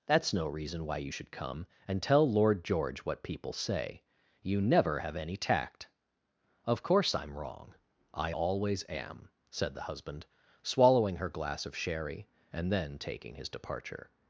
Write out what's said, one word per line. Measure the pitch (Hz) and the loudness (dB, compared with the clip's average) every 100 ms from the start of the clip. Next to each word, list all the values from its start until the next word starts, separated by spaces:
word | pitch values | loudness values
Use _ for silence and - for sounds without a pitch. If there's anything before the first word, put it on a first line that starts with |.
| - | 4
"That's | 156 - | 2 4
no | 98 78 | 0 0
reason | 76 76 82 | -2 -4 -4
why | 80 76 | -4 -4
you | 69 | -4
should | - 69 | -8 -10
come | - 67 67 85 _ - | -8 -8 -8 -10 _ -4
and | 95 | -4
tell | - 143 151 | 4 6 6
Lord | 104 107 98 | 6 6 4
George | - 87 69 65 | 2 0 0 -4
what | - 73 | -6 -6
people | - 78 67 | -6 -6 -6
say. | - - 90 55 - _ _ _ _ | -6 -2 -2 -4 -10 _ _ _ _
You | 92 101 | -2 2
never | 101 170 82 73 | 6 4 4 -2
have | 76 | -4
any | 80 78 | -6 -6
tact." | 98 - 95 62 _ - _ _ _ _ _ _ _ | -6 0 0 0 _ -18 _ _ _ _ _ _ _
"Of | - 120 | -2 -2
course | - 190 - | 4 2 4
I'm | 78 73 73 | -2 -4 -8
wrong; | 71 - - - _ _ _ | -8 -10 -18 -20 _ _ _
I | - 82 | -4 -2
always | 76 85 98 104 98 - | 0 0 0 0 -2 -4
am," | 76 57 - 90 _ _ | -8 -8 -14 -18 _ _
said | - 78 | -4 -4
the | 67 | -4
husband, | - 73 - 73 - _ _ _ | -8 -8 -8 -10 -14 _ _ _
swallowing | - - 123 127 101 85 | -4 6 8 8 4 0
her | 87 | -4
glass | 80 73 73 | -4 -4 -4
of | - | -6
sherry | - - 80 76 76 - _ _ | -6 -4 -2 -4 -8 -14 _ _
and | 85 87 | -4 0
then | 98 76 71 | 0 -2 -8
taking | - 57 57 | -8 -8 -10
his | - 62 | -12 -10
departure. | - - 64 - 50 - _ | -10 -8 -8 -8 -12 -14 _